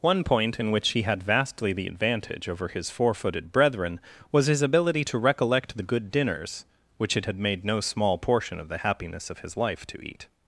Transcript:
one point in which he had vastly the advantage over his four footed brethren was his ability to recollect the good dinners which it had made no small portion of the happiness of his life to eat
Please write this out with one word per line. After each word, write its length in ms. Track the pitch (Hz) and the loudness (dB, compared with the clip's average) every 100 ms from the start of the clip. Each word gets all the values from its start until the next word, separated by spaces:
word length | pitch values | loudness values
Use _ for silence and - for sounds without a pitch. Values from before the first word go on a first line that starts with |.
one 220 | 165 190 | 4 2
point 360 | - 120 110 - | 4 4 2 0
in 120 | 110 | 0
which 180 | 107 - | 2 2
he 140 | 120 | 0
had 180 | 107 98 | 0 -2
vastly 520 | 95 117 135 - 107 | 2 2 2 -2 -2
the 120 | 95 | -2
advantage 640 | 92 87 110 117 - - - | -4 -2 0 0 -4 -8 -6
over 180 | 87 90 | -4 -4
his 220 | 95 82 | -4 -8
four 240 | - 120 | 0 0
footed 380 | 104 104 82 82 | 2 -2 -4 0
brethren 480 | 127 143 113 87 85 - - - | 4 4 2 -4 -6 -14 -20 2
was 160 | 147 139 | 2 4
his 160 | 147 | 2
ability 420 | 143 160 170 156 | 4 4 4 0
to 160 | 143 120 | -2 2
recollect 560 | 123 139 117 127 - | 2 4 2 2 0
the 80 | 110 | -8
good 260 | 92 120 101 | -2 -2 0
dinners 540 | 143 139 76 80 - - _ _ _ | 0 0 -2 -6 -12 -16 _ _ _
which 200 | 107 117 | 0 0
it 80 | |
had 120 | 107 95 | -2 -2
made 280 | 104 95 | 0 0
no 160 | 101 107 | 0 0
small 360 | - - 104 90 | -2 0 2 2
portion 420 | - 120 - 85 | 2 0 0 -10
of 100 | 80 | -8
the 100 | 85 | -4
happiness 500 | 104 98 85 82 - | -2 -2 -6 -10 -10
of 100 | 82 | -10
his 180 | 87 95 | -8 -2
life 280 | 113 80 - | -2 -4 -10
to 140 | - | -12
eat 260 | - - - _ | -14 -14 -20 _